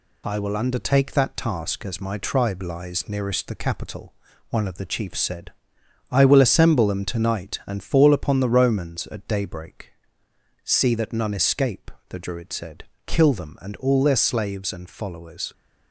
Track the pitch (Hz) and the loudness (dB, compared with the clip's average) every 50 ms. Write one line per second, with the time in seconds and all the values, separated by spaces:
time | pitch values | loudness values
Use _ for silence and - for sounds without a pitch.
0 | _ _ _ _ - 110 104 107 101 101 104 107 117 127 123 120 - - 139 139 | _ _ _ _ -6 -4 -4 -2 -2 -2 -2 0 0 0 -2 -2 0 2 2 2
1 | 135 - - 147 135 - - - - 120 95 85 82 - - - - 101 87 - | 2 2 0 0 0 0 -4 -6 -4 -4 -4 -4 -4 -6 -8 -6 -8 -10 -8 -6
2 | 98 95 101 101 - - - 135 123 110 95 90 92 87 85 87 87 90 90 - | -6 -6 -6 -6 -6 -2 0 0 0 0 -2 -4 -6 -6 -6 -8 -8 -8 -8 -8
3 | - - 104 104 101 98 92 - - - 110 _ - 135 123 - - - - 85 | -6 -4 -4 -4 -4 -4 -4 -6 -6 -8 -10 _ -2 -4 -2 -2 -6 -8 -8 -12
4 | - - _ _ _ _ _ _ _ _ - 113 107 95 87 - 95 - - - | -12 -14 _ _ _ _ _ _ _ _ -2 -2 -2 -2 -4 -6 -8 -8 -6 -6
5 | 107 92 - - - - 90 87 85 - - _ _ _ _ _ _ _ _ _ | -6 -6 -4 -4 -4 -4 -6 -8 -10 -18 -20 _ _ _ _ _ _ _ _ _
6 | _ _ - 131 139 131 139 135 131 120 - - 165 165 156 131 110 101 98 98 | _ _ 4 4 6 8 10 8 8 6 6 6 6 6 6 4 4 2 2 -2
7 | 98 - - 113 110 117 117 98 87 - - - - - 101 101 - - - 135 | -4 -4 -2 0 0 0 0 -2 -4 -8 -12 -12 -8 -8 -8 -8 -4 2 4 6
8 | 139 147 147 139 - - 135 131 131 120 117 123 127 123 110 98 87 85 82 - | 8 8 6 4 2 0 0 2 2 4 4 4 4 4 2 0 -4 -6 -10 -12
9 | - - 76 - - - 110 104 101 92 - 80 80 80 _ _ - _ _ _ | -10 -10 -10 -12 -4 -2 -2 -2 -2 -4 -6 -10 -10 -12 _ _ -20 _ _ _
10 | _ _ _ _ _ _ _ _ _ _ _ _ _ - - - - 127 117 107 | _ _ _ _ _ _ _ _ _ _ _ _ _ -4 -2 2 2 2 2 0
11 | 110 - - 113 113 107 101 95 - - - - 135 123 95 - _ - - _ | -2 -4 -2 -2 -2 -2 -2 -2 -2 -4 0 -2 -2 -2 -2 -8 _ -14 -14 _
12 | _ _ - 90 87 - 87 85 85 _ - - 87 82 76 - - _ _ _ | _ _ -12 -10 -8 -8 -8 -8 -10 _ -10 -10 -10 -12 -12 -16 -20 _ _ _
13 | _ - - - 160 151 123 92 85 76 - - - 101 101 - - 135 139 135 | _ 0 2 4 4 4 4 0 -6 -10 -12 -12 -12 -12 -10 -4 0 2 2 4
14 | 135 147 135 - - - - 117 107 101 98 98 95 - 98 90 90 - - - | 4 2 2 2 0 0 -2 -2 -2 -4 -6 -6 -8 -8 -8 -8 -12 -14 -10 -8
15 | 110 98 87 85 85 82 80 85 - - - _ _ _ _ _ _ _ | -8 -6 -6 -10 -12 -16 -12 -10 -12 -12 -12 _ _ _ _ _ _ _